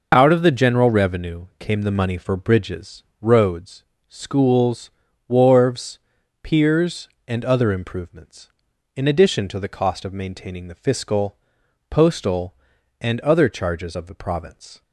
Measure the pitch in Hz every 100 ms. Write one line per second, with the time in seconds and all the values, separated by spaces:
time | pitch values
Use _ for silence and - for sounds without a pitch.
0 | _ 123 143 170 170 127 127 123 123 107
1 | 95 90 87 85 90 _ - 104 101 98
2 | 92 90 - 95 104 113 95 87 - -
3 | _ _ 107 117 101 85 95 - _ _
4 | _ - - 139 131 127 123 120 - _
5 | _ _ _ 123 127 127 127 123 - -
6 | _ _ _ _ - 156 151 156 175 -
7 | - _ - 120 123 127 113 95 92 92
8 | 87 85 76 - - _ _ _ _ -
9 | 139 147 190 - 98 101 95 - 95 92
10 | 95 95 95 92 95 90 90 87 - 123
11 | - 104 101 _ _ _ _ _ _ -
12 | 165 - 101 90 90 _ _ _ _ _
13 | 120 117 143 165 131 - 90 85 87 90
14 | 87 92 - 85 80 _ - - _